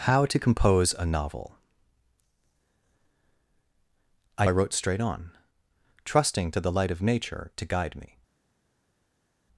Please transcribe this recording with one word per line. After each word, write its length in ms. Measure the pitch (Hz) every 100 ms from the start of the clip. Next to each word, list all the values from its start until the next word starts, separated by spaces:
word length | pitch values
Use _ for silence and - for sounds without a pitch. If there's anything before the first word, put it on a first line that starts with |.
How 200 | - 131
to 140 | 143 -
compose 560 | 123 117 104 95 90
a 100 | -
novel 520 | 85 78 73 58 50 _ _ _ _ _ _ _ _ _ _ _ _ _ _ _ _ _ _ _ _ _ _ _ _ _ _ _ _
I 120 | -
I 80 | 98
wrote 220 | 92 98
straight 280 | - 98 98
on, 320 | 117 73 85 _ _ _ _ _ _ _
trusting 480 | - 151 147 - 85
to 80 | 92
the 100 | 87
light 200 | 92 95
of 120 | 90
nature 480 | 104 120 - - 87 -
to 100 | 85
guide 280 | 90 80
me. 220 | - 69 _ _ _ _ _ _ _ _ _ _ _ _ _ _